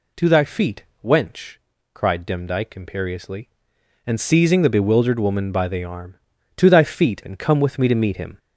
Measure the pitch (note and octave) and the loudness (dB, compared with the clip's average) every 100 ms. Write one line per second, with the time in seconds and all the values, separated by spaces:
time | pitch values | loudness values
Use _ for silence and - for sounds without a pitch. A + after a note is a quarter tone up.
0 | _ - E3+ D#3 C#3+ - F3 G2 _ _ | _ -2 4 4 2 -2 -4 -4 _ _
1 | G#2+ D#3 F2+ - - - _ _ _ - | 0 0 0 -12 -20 -20 _ _ _ -4
2 | G2+ F2 F2 F2+ F2 F#2 A2 G2 F2+ G2 | -2 -2 -6 -8 -6 -6 -6 -12 -12 -8
3 | F#2 F2+ - G2 - _ _ _ _ _ | -6 -8 -10 -14 -14 _ _ _ _ _
4 | - A2+ - E3 E3+ F#3 D3 G#2 G2+ A2+ | -6 -4 0 2 4 2 2 2 2 2
5 | A#2+ A#2 G2+ G2+ G2 F#2 F#2 F#2 F2 F2+ | 2 0 -2 -2 -4 -4 -4 -6 -8 -12
6 | F2+ - _ _ _ - F#3 E3+ - - | -16 -20 _ _ _ 2 6 6 4 0
7 | D3+ G2 - F#2+ - D3+ C#3 - B2+ A#2 | 0 0 -10 -8 0 2 0 0 0 2
8 | A2 F#2 E2+ F#2 _ | 0 -4 -10 -14 _